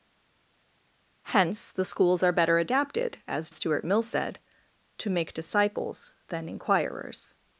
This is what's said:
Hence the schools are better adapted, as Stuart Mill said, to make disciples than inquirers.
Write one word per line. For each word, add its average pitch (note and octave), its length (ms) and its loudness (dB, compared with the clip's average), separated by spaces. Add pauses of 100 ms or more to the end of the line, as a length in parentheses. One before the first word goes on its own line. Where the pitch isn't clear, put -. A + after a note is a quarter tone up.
(1200)
Hence G3 460 2
the F#3 140 -2
schools F3+ 380 4
are F3+ 80 4
better E3+ 260 4
adapted, A#3+ 720 -2
as D#3 240 -4
Stuart - 320 -2
Mill G3+ 180 2
said, - 380 -2 (580)
to - 120 -4
make E3+ 240 0
disciples - 840 -2 (120)
than E3 200 -6
inquirers. - 840 -2 (260)